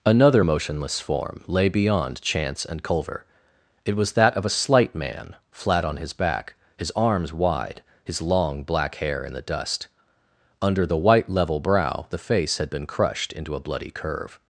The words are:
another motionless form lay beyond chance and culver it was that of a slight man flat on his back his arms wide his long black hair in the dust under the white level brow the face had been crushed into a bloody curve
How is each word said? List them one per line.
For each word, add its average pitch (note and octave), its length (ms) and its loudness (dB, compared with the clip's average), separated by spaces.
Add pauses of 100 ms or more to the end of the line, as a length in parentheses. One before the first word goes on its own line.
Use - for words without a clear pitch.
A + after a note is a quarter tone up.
another A#2+ 380 8
motionless D2+ 600 0
form - 480 -6
lay F#2+ 180 2
beyond F#2+ 540 0
chance - 440 -4
and D#2+ 180 -8
culver - 420 -4 (600)
it G#2 120 -2
was G#2 160 0
that A2 240 4
of G2 80 -2
a G#2 40 -2
slight - 460 4
man - 400 -8 (160)
flat F2 320 0
on D2+ 140 -4
his - 160 -8
back D#2+ 420 -2 (220)
his - 180 -6
arms G2+ 380 0
wide E2 500 -2 (220)
his E2+ 160 -6
long E2 420 0
black D2+ 340 -2
hair C#2 280 -4
in C2+ 80 -10
the C2 80 -8
dust - 480 -6 (760)
under F#2+ 240 2
the E2 100 0
white A2 320 4
level E2+ 300 0
brow F2+ 520 0
the F2 80 -6
face F#2 400 -2
had D2+ 120 -4
been D2 160 -6
crushed - 460 -2
into D2+ 240 -8
a C#2 40 -6
bloody D2+ 300 -8
curve - 480 -10 (200)